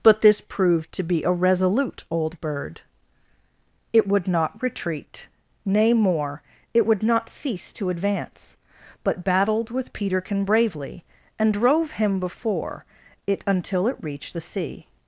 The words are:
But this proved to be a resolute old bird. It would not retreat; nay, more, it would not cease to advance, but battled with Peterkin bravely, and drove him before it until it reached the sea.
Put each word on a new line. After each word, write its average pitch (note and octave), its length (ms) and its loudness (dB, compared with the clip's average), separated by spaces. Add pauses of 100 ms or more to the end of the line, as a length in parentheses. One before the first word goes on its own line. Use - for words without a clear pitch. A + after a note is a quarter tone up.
But G#3+ 180 6
this G#3+ 200 6
proved F3 520 0
to F3+ 100 -6
be E3 200 -2
a F3 80 2
resolute F#3 760 0
old D#3+ 320 -4
bird. D#3 400 -6 (1120)
It A3+ 140 4
would G3 200 0
not E3 340 -2
retreat; - 640 -8 (380)
nay, G#3+ 280 4
more, D#3+ 480 0 (320)
it A3+ 120 4
would G#3 180 2
not A3+ 260 0
cease - 440 -6
to F#3 160 -4
advance, F3+ 680 -4 (480)
but F#3 200 -2
battled G#3 480 0
with B3+ 220 -6
Peterkin G3 520 -2
bravely, F3+ 580 0 (340)
and G#3+ 160 2
drove C#4 380 2
him G3+ 280 0
before F3+ 680 -4 (420)
it G3 180 -2
until F#3 420 0
it B3+ 120 -2
reached D3 360 -8
the E3 80 -4
sea. D#3+ 480 -6 (180)